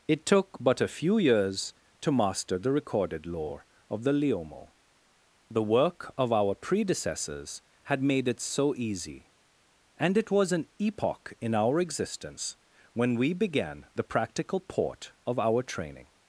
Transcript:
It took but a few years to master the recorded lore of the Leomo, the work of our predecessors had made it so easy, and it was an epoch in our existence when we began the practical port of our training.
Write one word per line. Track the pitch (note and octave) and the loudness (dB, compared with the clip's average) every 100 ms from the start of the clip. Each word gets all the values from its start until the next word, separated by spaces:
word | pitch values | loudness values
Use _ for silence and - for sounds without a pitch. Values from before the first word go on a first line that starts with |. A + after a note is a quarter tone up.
| - | 0
It | D3+ | -2
took | - G3 - - | 4 2 2 0
but | B2+ B2 | 2 2
a | G#2 | 0
few | - D#3+ A3 | 0 0 4
years | D#3 A2 G2 F#2+ - _ _ _ | 6 4 4 -2 -8 _ _ _
to | - | 0
master | C3 G2+ F#2 - F#2 | 2 2 0 -2 -2
the | A#2 | 0
recorded | C#3+ - A2+ F2 E2 | 0 0 -2 0 -4
lore | E2 E2+ D2+ C#2+ - _ _ | -6 -6 -6 -8 -16 _ _
of | A2 | -2
the | B2 | 0
Leomo, | C#3+ C#3+ G2 D#2 C#2+ - _ _ _ _ _ _ _ _ | 2 2 0 -4 -14 -18 _ _ _ _ _ _ _ _
the | A2+ | -2
work | G#2+ A2+ E3 - - - | 2 4 4 0 -12 -2
of | B2+ | 2
our | A2 G2+ | 4 2
predecessors | G2 - G3 G3+ D#3+ - D#2 - D2 D2 - _ _ | 0 -2 0 0 -2 -2 -4 -6 -8 -10 -14 _ _
had | - C#3 | -4 0
made | C#3 C3+ B2+ | 2 2 0
it | A#2 | -2
so | - - C#3+ | -4 0 0
easy, | B2 A2+ F#2+ D#2+ C2+ - _ _ _ _ _ _ - | 0 -4 -4 -8 -14 -20 _ _ _ _ _ _ -2
and | D#3+ G3 | 2 2
it | A3 | 2
was | G3+ F#3+ | 2 4
an | F3 C#3 _ | 0 -2 _
epoch | G#3 - G2 - - - | -4 0 -4 -4 -14 -6
in | A#2 | 0
our | A2 A2 D#3 | 2 4 2
existence | F3 C#3+ F#2 - D2+ C#2+ - - _ _ - | -2 -4 -6 -6 -12 -8 -10 -10 _ _ -10
when | A2 B2 | 0 2
we | A#2 C3+ | 2 0
began | F3+ G#3+ C#3 E2 D2 - | 0 0 0 -2 -8 -10
the | - | -8
practical | - - A2 - - F#3+ | -2 0 0 -4 -2 -4
port | - - D#2 - - _ - | -2 -2 -2 -4 -18 _ -4
of | B2 | 0
our | A2+ A#2 | 2 2
training. | B2+ - D#2 C2+ B1+ _ | 0 -8 -10 -12 -20 _